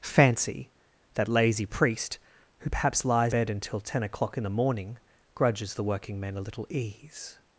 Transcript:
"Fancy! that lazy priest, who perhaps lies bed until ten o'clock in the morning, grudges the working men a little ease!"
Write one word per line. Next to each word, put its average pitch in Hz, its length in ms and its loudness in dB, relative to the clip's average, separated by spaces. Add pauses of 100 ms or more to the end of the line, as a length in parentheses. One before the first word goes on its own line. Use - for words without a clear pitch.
"Fancy! 127 680 4 (420)
that 107 140 0
lazy 113 400 4
priest, - 500 -2 (440)
who - 100 -4
perhaps - 340 0
lies 117 300 4
bed 117 220 2
until 101 300 -4
ten 117 240 -4
o'clock 110 340 -4
in 117 60 -2
the 98 80 -2
morning, 113 480 0 (360)
grudges 107 380 0
the 107 120 -4
working 101 360 -4
men 98 160 -6
a 98 60 -6
little 107 260 -8
ease!" 123 720 -8 (200)